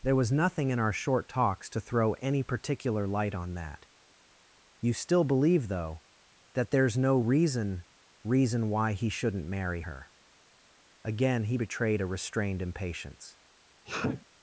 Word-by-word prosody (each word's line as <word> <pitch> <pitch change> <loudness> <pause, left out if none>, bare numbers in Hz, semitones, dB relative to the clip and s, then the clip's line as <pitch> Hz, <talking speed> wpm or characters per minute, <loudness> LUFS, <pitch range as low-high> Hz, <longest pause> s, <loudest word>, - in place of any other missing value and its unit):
"There 135 +1 +3
was 130 -3 +3
nothing 155 -2 +2
in 125 - 0
our 110 -1 +2
short 130 0 0
talks 120 -7 0
to - - -3
throw 110 -1 +1
any 135 +4 -1
particular 125 -5 -2
light 105 +1 -1
on 90 -1 -6
that." 80 -4 -10 0.9
"You 120 +1 +1
still 175 +9 +3
believe, 145 0 +4
though, 80 -4 -5 0.5
that 125 -2 -1
there's 130 -4 +4
no 130 0 +5
reason 120 - +2 0.4
reason 120 -2 +2
why 110 0 +1
he 110 +3 -1
shouldn't 100 - -2
marry 90 -3 -3
her?" 80 -6 -12 0.9
Again 115 +1 +1
he 120 +4 0
betrayed 110 -2 0
a 95 - -1
restrained 95 0 -3
impatience. 90 -3 -8
110 Hz, 140 wpm, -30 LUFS, 95-130 Hz, 0.9 s, no